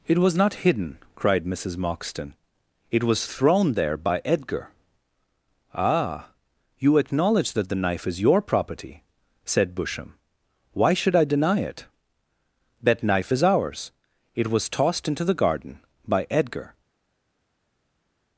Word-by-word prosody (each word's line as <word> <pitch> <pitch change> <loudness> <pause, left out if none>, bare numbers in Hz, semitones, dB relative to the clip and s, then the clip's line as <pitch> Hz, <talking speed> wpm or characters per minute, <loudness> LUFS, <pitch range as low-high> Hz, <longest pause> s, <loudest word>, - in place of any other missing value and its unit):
"It 165 - +3
was 180 -1 +4
not 200 +1 +1
hidden," 95 - +1 0.2
cried - - +1
Missus 90 0 -5
Moxton. 85 -5 -6 0.6
"It 115 0 +1
was 115 -2 +1
thrown 160 +3 +3
there 75 -7 -1
by 75 - -1
Edgar." - - -2 1.0
"Ah! - - -1 0.5
you 145 +3 +5
acknowledge 165 +7 +2
that 105 -4 -2
the 95 -2 -2
knife 90 -2 -3
is 90 +1 -4
your - - +5
property," - - -4 0.4
said 90 -2 +1
Busham. 90 - -6 0.6
"Why 170 - +3
should 185 0 +1
I 165 -3 +6
deny 150 +7 +2
it? - - -7 1.0
That 120 -1 +2
knife 95 -1 +1
is 130 +4 +1
ours. 190 0 +1 0.4
It 115 -1 -1
was 110 -1 0
tossed 165 +4 0
into 150 +3 -3
the 195 - +3
garden - - -2 0.3
by - - 0
Edgar." - - -2
130 Hz, 135 wpm, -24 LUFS, -, 1.0 s, I